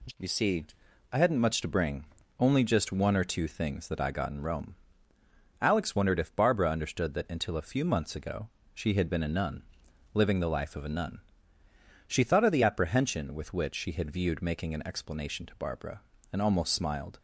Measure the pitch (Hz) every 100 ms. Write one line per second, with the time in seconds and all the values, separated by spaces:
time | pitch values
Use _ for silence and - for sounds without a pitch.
0 | - - 92 - 104 87 78 - - _
1 | _ 131 170 143 117 - 87 95 80 69
2 | - - _ - 127 139 117 110 - 95
3 | 101 98 90 - 80 - 80 67 - -
4 | 69 69 69 71 78 78 - - _ _
5 | _ _ _ _ _ _ 139 220 - 104
6 | 98 85 82 - 113 113 82 80 78 -
7 | 82 69 - 82 - 80 - - 170 95
8 | 76 78 - - 110 _ _ - 110 98
9 | 85 85 78 85 90 69 - - - _
10 | - 104 104 95 85 76 73 76 73 80
11 | 71 - - _ _ _ _ _ - -
12 | _ - 123 190 220 156 110 - 82 127
13 | 135 - 69 73 - 87 73 - - 82
14 | 76 85 90 80 87 82 82 78 87 -
15 | - 76 76 - 82 - 73 64 - -
16 | _ _ - 95 104 92 80 - 80 73
17 | 69 -